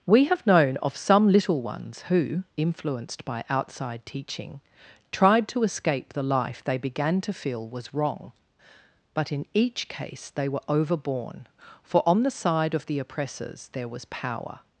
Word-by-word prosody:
We 230 +9 +9
have 355 -6 0
known 155 -8 +7
of 140 -1 -3
some 200 +1 +6
little 190 -7 +4
ones 115 -1 -9
who, 175 -1 +2
influenced 150 -6 -3
by 115 -3 -6
outside 130 -3 -3
teaching, 135 +3 -9 0.5
tried 215 +4 +6
to 250 - -2
escape 160 - -1
the 140 - -3
life 130 -3 -1
they 130 -2 -1
began 145 +8 0
to 205 +1 -4
feel 120 -10 -6
was 120 +1 -11
wrong, 150 0 -3 0.8
but 155 -2 -2
in 145 0 -3
each 235 +4 +1
case - - -10
they 140 -1 -2
were 140 0 -5
overborne, 150 -5 -1 0.4
for - - +3
on 180 +8 +6
the 275 - +2
side 160 -7 0
of 155 -1 -2
the 150 - -2
oppressors 135 0 -7
there 125 -2 -5
was 120 0 -10
power. - - -7
145 Hz, 160 wpm, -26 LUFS, 130-180 Hz, 0.8 s, We